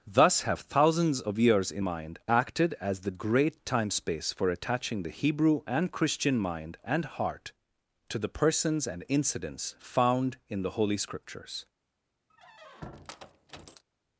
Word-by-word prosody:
Thus - - +7
have - - -2
thousands 160 -1 +3
of 105 -1 -5
years, 110 -5 +5
in 100 0 -4
mind, 85 -4 -5
acted 130 +8 +2
as 95 0 -3
the 100 +1 -4
great 130 - 0
time 115 -4 0
space 95 - -2
for 95 - 0
attaching 115 +2 -3
the 80 - -7
Hebrew 155 - +2
and 175 +2 -1
Christian 145 -4 +1
mind 85 -5 -5
and 155 +6 -1
heart 135 - -6 0.6
to - - -4
the - - -4
persons 155 -2 +1
and 90 -6 -8
incidents 130 - -1
found 125 +1 +1
in 100 -4 -4
the 95 - -3
Holy 105 -2 0
Scriptures. 95 - -8
120 Hz, 135 wpm, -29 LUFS, 95-150 Hz, 0.6 s, Thus